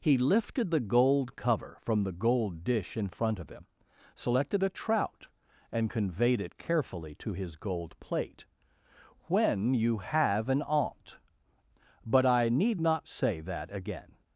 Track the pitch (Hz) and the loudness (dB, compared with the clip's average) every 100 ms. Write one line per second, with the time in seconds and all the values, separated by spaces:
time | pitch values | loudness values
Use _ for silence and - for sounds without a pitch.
0 | 156 131 127 214 - - 196 160 107 120 | 4 4 4 2 0 -4 0 0 2 4
1 | 131 139 127 - 123 110 - - - 107 | 4 2 -2 -4 0 0 -2 -10 -2 0
2 | 98 87 113 123 104 82 87 120 - 113 | 0 0 0 2 0 -4 -2 -2 -2 -4
3 | 101 - 113 101 78 - - _ _ _ | -6 -2 -2 -2 -8 -14 -18 _ _ _
4 | - - 127 127 139 196 190 - - 220 | -20 -6 0 0 0 0 -2 -4 0 0
5 | - _ - _ _ _ _ 117 110 113 | 0 _ -20 _ _ _ _ -2 0 0
6 | 101 85 120 120 90 - - 165 - 90 | -2 2 2 2 -2 -8 -2 -2 -2 -8
7 | 80 76 113 87 90 78 104 90 82 - | -8 -8 -6 -4 -6 -6 -4 -4 -6 -14
8 | - 165 - - - _ _ _ _ - | -6 -4 -4 -10 -20 _ _ _ _ -20
9 | - _ - 185 214 104 110 131 117 110 | -20 _ -2 0 2 2 2 2 2 0
10 | 95 156 127 101 113 135 135 151 117 - | 0 0 2 0 0 -2 0 -2 -2 -6
11 | - - _ _ _ _ _ _ _ _ | -20 -20 _ _ _ _ _ _ _ _
12 | 113 127 127 123 117 123 226 196 160 156 | 0 2 4 2 2 2 2 0 0 -2
13 | - - 127 85 80 82 78 101 92 82 | -6 -2 -2 -2 -4 -6 -6 -6 -6 -8
14 | 67 _ _ | -10 _ _